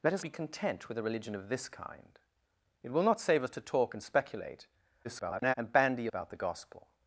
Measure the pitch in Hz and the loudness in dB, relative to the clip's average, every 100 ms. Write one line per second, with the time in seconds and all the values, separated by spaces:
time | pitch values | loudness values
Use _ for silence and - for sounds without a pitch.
0 | 151 190 240 - 151 - 196 95 - 113 | 2 2 -4 -6 -6 -4 -4 -4 -6 -4
1 | 110 113 107 101 98 127 - - - - | -2 -2 -4 -8 -4 -4 -4 -12 -12 -12
2 | - _ _ _ _ _ _ _ 120 143 | -20 _ _ _ _ _ _ _ 0 4
3 | 208 220 - 156 127 - - 139 120 107 | 4 4 4 4 2 -6 -2 2 2 -2
4 | - 143 147 107 78 65 - _ _ _ | 2 2 2 -8 -8 -10 -18 _ _ _
5 | - - 87 95 127 127 113 139 135 123 | -12 -6 -6 0 0 0 6 6 6 2
6 | 113 92 85 87 92 85 - - - _ | -2 -4 -8 -4 -4 -4 -12 -20 -20 _